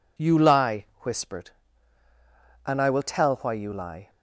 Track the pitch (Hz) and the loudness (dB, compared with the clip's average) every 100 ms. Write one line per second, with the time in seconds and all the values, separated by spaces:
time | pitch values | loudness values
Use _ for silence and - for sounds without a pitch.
0 | _ - 160 165 156 139 127 107 - _ | _ -4 0 4 6 6 2 -4 -10 _
1 | 127 113 - 92 - _ _ _ _ _ | -8 -8 -10 -14 -14 _ _ _ _ _
2 | _ _ _ _ _ _ - 135 139 135 | _ _ _ _ _ _ -6 -2 0 0
3 | 139 - 151 131 123 110 104 98 87 85 | -4 0 0 0 -4 -6 -8 -10 -12 -14
4 | 101 _ | -20 _